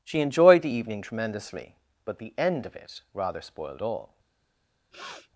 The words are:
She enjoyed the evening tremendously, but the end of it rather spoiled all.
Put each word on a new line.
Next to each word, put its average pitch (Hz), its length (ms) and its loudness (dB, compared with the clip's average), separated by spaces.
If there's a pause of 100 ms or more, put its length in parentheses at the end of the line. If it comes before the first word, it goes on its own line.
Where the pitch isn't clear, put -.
She - 180 -2
enjoyed 165 420 8
the 160 60 -4
evening 113 340 -4
tremendously, 107 720 -8 (300)
but 104 120 -8
the 110 200 -16
end 156 280 -2
of - 100 -14
it - 260 -18 (120)
rather 90 280 -6
spoiled 71 400 -12
all. 107 320 -6 (1200)